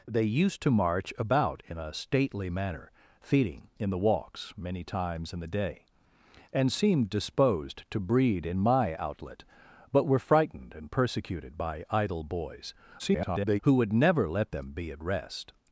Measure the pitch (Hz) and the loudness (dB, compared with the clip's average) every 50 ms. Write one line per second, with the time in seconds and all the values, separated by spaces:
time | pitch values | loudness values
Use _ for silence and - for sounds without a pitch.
0 | _ - 110 117 110 107 113 143 185 196 - - - 151 123 104 92 85 85 92 | _ -2 0 2 2 2 2 2 2 2 0 0 2 4 4 4 4 4 2 0
1 | 95 - - - 117 101 123 143 - 85 - - - - - 82 80 78 73 - | -4 -6 -6 -6 -2 2 2 2 2 0 -4 -8 -12 -10 -8 -8 -8 -8 -8 -10
2 | - _ - 131 139 - - 101 95 90 87 92 98 95 82 80 - - _ _ | -4 _ 2 2 2 0 -2 -4 -4 -2 -2 -2 -2 -4 -4 -6 -12 -18 _ _
3 | _ _ _ _ - - 147 139 123 90 71 - - - _ _ 107 98 95 90 | _ _ _ _ -2 2 2 2 2 2 -4 -10 -18 -20 _ _ -2 -2 0 2
4 | 98 110 101 - - - - - - - - 95 85 87 92 90 85 - - 95 | 2 2 2 2 -2 -10 -14 -14 -14 -14 -12 -10 -8 -6 -6 -8 -8 -6 -4 -4
5 | 90 87 85 82 82 - - 87 82 80 92 101 101 87 - - _ _ _ _ | -2 -2 -4 -6 -8 -8 -8 -10 -8 -4 -4 -2 -2 -4 -6 -10 _ _ _ _
6 | _ _ _ _ _ _ - - - _ - 135 135 131 - - 208 208 185 147 | _ _ _ _ _ _ -20 -20 -20 _ 0 2 2 2 2 2 4 4 4 4
7 | 117 92 - 104 - - _ - 139 127 101 80 71 67 - - - _ - 110 | 2 0 0 -4 -4 -2 _ 4 4 4 4 0 -4 -8 -12 -14 -16 _ -6 -6
8 | 95 87 117 127 131 123 101 90 76 78 90 95 98 117 127 135 117 90 78 85 | 0 2 2 4 4 4 2 0 -2 -2 0 2 4 4 4 4 2 0 -2 -4
9 | 85 76 73 - 76 65 - - - _ - - - - - - - - - 139 | -6 -8 -8 -8 -12 -14 -14 -16 -20 _ -20 -20 -20 -20 -20 -20 -12 2 2 2
10 | 139 156 131 127 - - 156 156 160 - - - - - - 76 78 76 - 131 | 4 4 2 0 4 4 4 4 4 0 -4 -14 -14 -14 -14 -14 -14 -6 0 0
11 | 127 120 - 107 - - 92 78 69 - 76 82 85 80 76 78 - _ - 107 | 0 0 -2 -6 -6 -6 -8 -8 -8 -12 -8 -6 -6 -6 -6 -8 -6 _ 0 0
12 | 107 95 90 82 80 76 90 87 78 69 - - - - - - - - - - | 0 0 -4 -6 -6 -6 -6 -6 -6 -8 -10 -14 -14 -16 -16 -16 -20 -20 -18 -8
13 | - - 196 - - - 90 98 101 104 104 104 - 143 135 127 117 101 107 117 | -2 0 0 0 0 -2 -2 -2 2 2 0 2 4 4 4 4 4 4 4 4
14 | 143 175 185 147 104 78 82 101 110 _ - 73 67 67 71 90 87 78 69 71 | 4 4 4 2 0 0 0 -2 -2 _ -4 -8 -8 -8 -8 -8 -8 -8 -10 -8
15 | 78 87 98 82 60 - - - - - _ _ _ _ | -4 -4 -4 -4 -4 -8 -12 -14 -14 -16 _ _ _ _